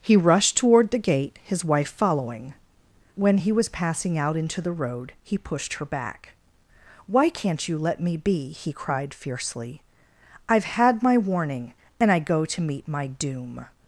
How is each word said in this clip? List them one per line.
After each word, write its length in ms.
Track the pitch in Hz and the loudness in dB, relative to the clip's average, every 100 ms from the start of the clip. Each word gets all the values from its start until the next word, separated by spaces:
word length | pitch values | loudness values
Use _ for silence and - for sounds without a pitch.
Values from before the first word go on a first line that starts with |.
He 160 | - 208 | 6 6
rushed 400 | 170 180 - - | 6 4 4 2
toward 320 | 247 233 226 | 6 6 6
the 80 | 247 | 0
gate, 400 | 208 139 139 - | 0 0 -2 -10
his 200 | - 180 | -6 -4
wife 300 | 165 147 147 | 0 0 0
following. 600 | - 202 151 120 117 127 - _ _ _ _ _ | -2 0 0 -4 -10 -14 -18 _ _ _ _ _
When 220 | - 196 | 0 2
he 160 | 196 185 | 4 2
was 160 | 214 226 | 0 0
passing 500 | - 170 160 185 160 | -4 -4 -4 -4 -2
out 200 | 147 160 | -2 -2
into 240 | 160 - | -4 -6
the 100 | 175 | -6
road, 400 | 170 127 123 131 - | -4 -6 -6 -14 -20
he 160 | - 202 | -8 -8
pushed 380 | - 147 - | -6 -8 -8
her 100 | - | -10
back. 500 | 143 143 117 - - _ _ _ _ _ - - - | -8 -6 -8 -12 -20 _ _ _ _ _ -20 -20 0
"Why 220 | 226 320 | 2 2
can't 380 | - 196 156 - | 0 -4 -4 -4
you 100 | 156 | -2
let 220 | 156 - | -2 -2
me 160 | 175 | -4
be!" 380 | 165 196 175 135 | -2 0 -2 -4
he 180 | 156 165 | -10 -10
cried 420 | 139 - 135 139 | -8 -4 -4 -4
fiercely. 680 | - 143 123 - 123 120 147 _ _ _ _ _ - - | -10 -8 -8 -8 -10 -12 -14 _ _ _ _ _ -20 0
"I've 320 | 226 - - | 0 2 4
had 240 | 240 226 | 4 4
my 140 | 247 247 | 4 4
warning, 560 | 190 180 156 131 120 _ _ _ | 2 -2 -2 -6 -10 _ _ _
and 140 | 220 | 4
I 60 | 175 | 4
go 260 | 151 156 | 4 0
to 160 | 160 - | 0 -2
meet 260 | 160 139 - | -4 -4 -6
my 200 | 147 135 | -6 -6
doom!" 580 | 131 143 131 123 120 131 _ | -6 -6 -6 -10 -14 -16 _